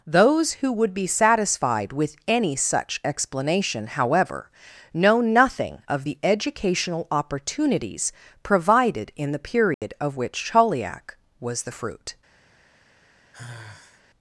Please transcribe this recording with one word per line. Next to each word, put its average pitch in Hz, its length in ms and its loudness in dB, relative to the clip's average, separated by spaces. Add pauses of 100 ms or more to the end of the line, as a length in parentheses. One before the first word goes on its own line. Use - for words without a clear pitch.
Those 277 480 4
who 269 180 -2
would 214 240 0
be 190 100 -2
satisfied 170 880 0
with 147 220 -2 (120)
any 214 280 0
such - 480 -2
explanation, 139 840 -2
however, 131 640 0 (440)
know 208 280 4
nothing 220 680 2
of 139 200 -4
the 147 180 -6
educational 180 880 -2
opportunities 147 1000 -2 (300)
provided 196 760 2
in 143 160 -4
the 147 60 -4
period 202 600 -2
of 143 180 -4
which 123 300 -6
Chauliac 170 720 0 (240)
was 120 220 -8
the 120 100 -10
fruit. - 460 -12 (2000)